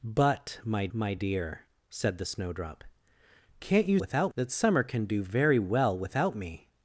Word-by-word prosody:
"But, 140 +5 +1
my 105 -4 -2
my 105 -3 -2
dear," 95 -4 -4 0.3
said 90 - -2
the 95 - -6
snowdrop, 90 -3 -7 0.8
"can't 205 +2 +3
you 195 0 +5
without 190 0 +1
That 125 0 -3
summer 215 - +4
can 115 -5 -3
do 105 -1 -1
very 125 +7 +4
well 110 +1 +2
without 95 +1 -1
me? 90 -6 -11
105 Hz, 160 wpm, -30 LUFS, 95-135 Hz, 0.8 s, you